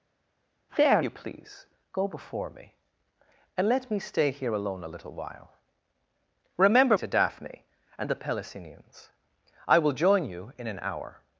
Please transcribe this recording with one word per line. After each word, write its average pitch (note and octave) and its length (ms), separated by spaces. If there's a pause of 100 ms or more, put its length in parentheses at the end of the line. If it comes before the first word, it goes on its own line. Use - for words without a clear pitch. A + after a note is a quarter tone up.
(760)
There, B3+ 260
you A#2 80
please, - 560 (260)
go G2 140
before - 440
me, - 220 (840)
and F#3+ 100
let B3+ 220
me G#3 100
stay D3+ 320
here B2 220
alone G2+ 300
a E2 60
little D#2 220
while. D#2 400 (1040)
Remember A3 400
to A2+ 100
Daphne F#2+ 560 (360)
and G#2 100
the C#3+ 60
Pelusinians. F#2+ 960 (580)
I E3+ 120
will D3+ 140
join F3 320
you F#2+ 340
in A#2 80
an G2+ 160
hour." D#2 380 (180)